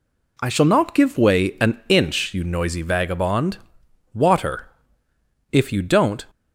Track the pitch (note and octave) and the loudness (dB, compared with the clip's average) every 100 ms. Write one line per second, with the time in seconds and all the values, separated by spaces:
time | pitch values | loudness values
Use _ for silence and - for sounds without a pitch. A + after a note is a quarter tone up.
0 | _ _ _ _ B2 - D3+ B3 E4 - | _ _ _ _ -6 0 2 4 2 0
1 | C#4 - G#2+ F#2 F#2+ - A2+ A2 - - | 0 2 2 4 0 0 -2 -2 0 2
2 | F2 - - F#2 F2 F2 F2 F2 E2 F2+ | 2 -4 -6 -6 -4 -4 -4 -6 -4 -4
3 | F2+ F2 F#2 G#2+ E3+ - _ _ _ _ | -2 -2 -2 -2 -4 -8 _ _ _ _
4 | _ A2 D#3+ F#3 D#2+ B1+ - _ _ _ | _ -2 0 2 -2 -10 -16 _ _ _
5 | _ _ _ _ _ C#3 - G2+ F2+ G3+ | _ _ _ _ _ -2 0 -6 0 0
6 | C3+ G2+ - _ _ | 0 -4 -16 _ _